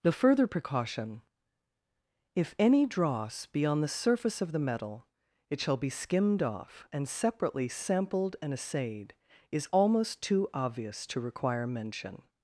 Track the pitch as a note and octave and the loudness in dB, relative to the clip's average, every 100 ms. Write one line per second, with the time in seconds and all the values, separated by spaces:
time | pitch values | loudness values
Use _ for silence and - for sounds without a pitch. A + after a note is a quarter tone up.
0 | E3+ - B3+ C#4 B3+ E3+ - C3+ A#2 - | 2 4 6 6 4 0 -2 -4 -2 -6
1 | A2 A2 _ _ _ _ _ _ _ _ | -8 -10 _ _ _ _ _ _ _ _
2 | _ _ _ - E3 - A3 C#4 C#4 F#3+ | _ _ _ -2 -2 4 6 6 4 2
3 | E3 A#2 A2 - - C#3+ D3 D3+ D3+ - | 2 2 -4 -10 -6 -2 0 2 0 0
4 | A#3+ A#3+ A3+ - F3+ D#3 C#3 A#2 G#2+ A2 | 0 2 0 -4 -4 -2 -2 -2 -6 -10
5 | _ _ _ _ _ G#2+ - C3+ C3+ - | _ _ _ _ _ -4 -2 -2 -2 -6
6 | - F3+ G#3 G3+ C3+ G2+ - - - D3 | -2 2 2 2 0 -4 -12 -20 -10 -6
7 | C#3 - A3+ - E3+ C#3 B2 - - F#3 | -6 -2 -2 0 -4 -2 -4 -4 -2 0
8 | F#3+ F#3+ F#3+ - D3 C3+ - D3 A#2+ G#2+ | 0 -2 -2 -4 -6 -6 -4 -4 -4 -6
9 | G2 - _ - _ D3+ C#3+ F#3 G3+ A3+ | -12 -18 _ -20 _ -6 2 4 6 4
10 | A3 - - G3 G3 C#3 C3 A#2 G#2+ - | 0 -6 0 0 0 -2 -4 -4 -8 -10
11 | - C3+ A#2+ - C3 A#2+ A#2+ A#2+ A2 - | -6 -6 -6 -2 0 0 -2 -4 -6 -8
12 | - - _ _ | -10 -12 _ _